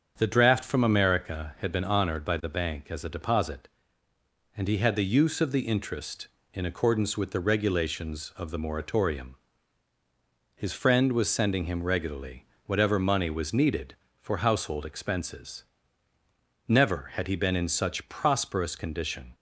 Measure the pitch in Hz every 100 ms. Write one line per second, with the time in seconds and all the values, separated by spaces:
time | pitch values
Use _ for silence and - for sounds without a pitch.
0 | _ - 107 120 120 127 - 131 120 104
1 | 95 90 - 78 78 - 92 90 95 101
2 | 90 80 76 85 82 90 85 73 - 80
3 | 82 78 - 113 85 71 - _ _ _
4 | _ _ _ _ _ - 98 104 113 104
5 | 98 123 156 - 151 135 113 104 - 76
6 | - - - _ _ 98 90 - 120 110
7 | 101 - 98 98 90 107 101 90 82 -
8 | 80 76 - - 82 80 78 78 - 113
9 | 90 71 65 65 _ _ _ _ _ _
10 | _ _ _ _ _ _ 98 - 131 123
11 | 131 117 101 - 104 92 82 87 87 92
12 | 80 71 67 65 _ _ - 98 104 101
13 | 95 98 85 80 78 117 147 78 67 -
14 | _ _ - 95 113 104 - 76 76 -
15 | - 92 82 - - - _ _ _ _
16 | _ _ _ _ _ _ - 117 131 85
17 | 69 - 92 95 92 92 85 - 90 -
18 | - - 151 135 - 98 85 - - 78
19 | 78 - 64 -